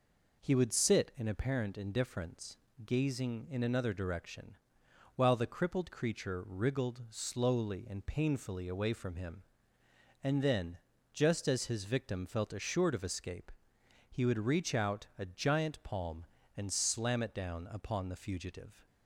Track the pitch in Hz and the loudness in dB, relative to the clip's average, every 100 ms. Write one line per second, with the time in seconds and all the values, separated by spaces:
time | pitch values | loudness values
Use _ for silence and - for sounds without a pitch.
0 | _ _ _ _ - 131 123 - - 196 | _ _ _ _ 4 6 6 4 6 6
1 | - - 110 101 127 135 104 95 101 101 | 4 -2 -4 -2 0 0 -2 -4 -2 0
2 | 127 - 85 - - - _ - 107 123 | 0 -2 -8 -10 -14 -16 _ -20 0 2
3 | 139 123 127 113 151 131 120 123 123 95 | 2 0 -2 -4 -4 -2 2 2 2 0
4 | 92 85 - - - - _ _ _ - | 0 -2 -4 -14 -16 -20 _ _ _ -20
5 | - - 127 120 117 - 175 190 175 - | -14 4 4 4 0 0 0 0 -4 -2
6 | 120 110 98 90 104 92 123 139 123 123 | -2 -2 -4 -6 -6 0 2 2 -2 -4
7 | 117 - - 123 123 123 107 95 104 98 | -14 -10 -6 2 4 4 0 -4 -6 -6
8 | - - 156 135 - 92 90 92 107 117 | -4 0 2 0 -2 -4 -4 0 0 0
9 | 95 85 87 90 - _ _ _ _ _ | -6 -6 -8 -10 -18 _ _ _ _ _
10 | _ _ 135 139 139 110 85 90 _ _ | _ _ 0 2 4 2 0 -8 _ _
11 | _ - 147 170 - 127 - 113 95 127 | _ 4 4 4 2 0 0 -4 0 -2
12 | - 92 92 113 107 104 - 170 180 113 | 0 -4 -2 -2 -2 -2 -2 2 2 2
13 | 95 - - 90 - - _ _ _ - | -2 -4 -6 -8 -12 -20 _ _ _ -20
14 | _ - 123 113 107 165 - 123 104 104 | _ 0 2 4 2 2 2 0 2 -2
15 | - - 95 - 139 156 156 - - 101 | -8 -10 -10 -2 2 2 0 -4 -6 -4
16 | 85 80 85 _ _ - 98 - - - | -4 -6 -12 _ _ -6 -2 0 0 0
17 | 120 120 110 - 90 85 85 101 - 104 | 0 0 -2 -4 -4 -4 -8 -10 -4 -2
18 | 92 92 - 90 90 - - - - _ | -2 -6 -4 -4 -6 -10 -16 -18 -20 _